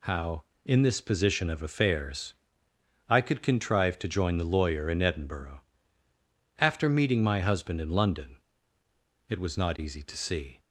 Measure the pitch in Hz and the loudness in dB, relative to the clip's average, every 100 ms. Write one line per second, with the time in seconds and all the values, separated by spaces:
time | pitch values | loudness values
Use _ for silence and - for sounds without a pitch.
0 | - 90 82 82 _ _ - 131 135 - | -2 -4 -4 -8 _ _ 0 4 4 0
1 | - 95 101 - 87 80 80 - 104 80 | -2 2 2 2 -4 -4 -8 0 2 2
2 | 71 69 - _ _ _ _ _ _ _ | -4 -10 -14 _ _ _ _ _ _ _
3 | - 120 127 147 - 123 - 104 92 90 | 2 2 2 -2 0 0 2 2 2 0
4 | 92 98 90 85 85 95 90 76 78 85 | -4 0 0 0 2 2 2 0 -2 2
5 | 90 78 73 73 69 69 _ _ _ _ | 0 0 -8 -10 -12 -18 _ _ _ _
6 | _ _ _ _ _ - 156 - 151 147 | _ _ _ _ _ 0 0 2 0 2
7 | 143 120 107 101 92 98 - 82 78 92 | 2 4 2 2 2 0 -2 -6 0 2
8 | 104 80 65 - _ _ _ _ _ _ | 2 0 -8 -18 _ _ _ _ _ _
9 | _ _ _ 95 90 95 87 80 76 73 | _ _ _ -6 -4 -2 -2 -2 -8 -10
10 | 71 - - 85 67 64 _ | -12 -10 -6 -6 -8 -20 _